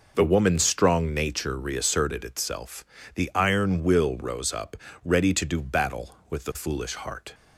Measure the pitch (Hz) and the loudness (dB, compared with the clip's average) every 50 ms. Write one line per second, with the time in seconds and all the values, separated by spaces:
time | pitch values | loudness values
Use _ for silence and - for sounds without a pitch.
0 | _ _ _ - 101 78 90 104 104 95 87 80 - - - - 104 92 85 85 | _ _ _ 2 4 4 4 4 6 4 4 4 2 0 2 4 4 4 6 4
1 | 82 80 76 73 78 76 71 - - 76 65 65 65 71 67 64 - - - 85 | 2 0 0 0 -2 -2 -4 -4 -6 -6 -6 -6 -6 -6 -4 -2 -2 0 0 0
2 | 73 71 69 64 62 64 - - - - - 50 58 - - - - _ - - | 0 0 -2 -6 -8 -10 -8 -8 -6 -6 -6 -10 -10 -12 -16 -18 -18 _ -20 -20
3 | - - - - - - - 92 95 95 98 101 101 98 92 85 80 90 90 87 | -20 -12 -4 -4 -4 0 0 2 2 2 2 2 2 2 0 2 4 4 4 6
4 | 78 69 64 58 57 62 62 60 67 - - 53 53 - - - - - - - | 4 2 0 -4 -6 -6 -6 -4 -6 -6 -6 -6 -8 -10 -14 -18 -18 -20 -20 -12
5 | _ 87 87 90 90 95 95 - - 73 87 82 73 67 76 80 71 65 60 60 | _ 2 2 4 4 4 2 2 -2 -2 -2 -4 -4 -2 -2 -2 -2 -2 -4 -10
6 | 58 - - _ _ _ 78 71 - 67 - - - 80 73 67 60 58 - - | -12 -12 -16 _ _ _ -10 -8 -6 -8 -10 -6 -6 -4 -4 -4 -6 -8 -10 -10
7 | - - 107 - _ - - _ _ _ _ | -10 -12 -12 -12 _ -18 -20 _ _ _ _